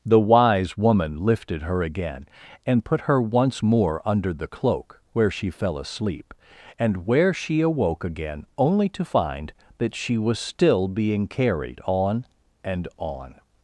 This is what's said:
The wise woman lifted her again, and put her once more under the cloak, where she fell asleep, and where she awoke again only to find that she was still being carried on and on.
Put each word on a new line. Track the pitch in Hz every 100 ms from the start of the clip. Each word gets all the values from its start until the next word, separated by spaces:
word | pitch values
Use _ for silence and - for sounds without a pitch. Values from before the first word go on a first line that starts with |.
The | 107 110
wise | 104 117 120 98 92 -
woman | 110 107 78 76
lifted | 101 113 - 82
her | 80 90
again, | 82 78 82 67 69 - - -
and | - 123
put | - 156
her | - 139
once | 113 120 131 -
more | 110 117 92 80
under | 107 104 95
the | 78
cloak, | 90 - 127 71 - - _
where | 113 107
she | - 95
fell | - 98 73
asleep, | 71 - 107 78 - - _ - - -
and | 117 92 90
where | 131 185
she | 175 - 156
awoke | 165 151 90 82
again | 90 78 78 73 - -
only | 139 202 202
to | -
find | 170 120 78 69 78 _ _ -
that | 117
she | - - 117
was | 107 113
still | - - 170 104 95
being | 95 107 104 101
carried | - 127 82 64 62 -
on | 95 95 113 - _ _ _
and | 95 90 85 -
on. | 80 69 67 - _ _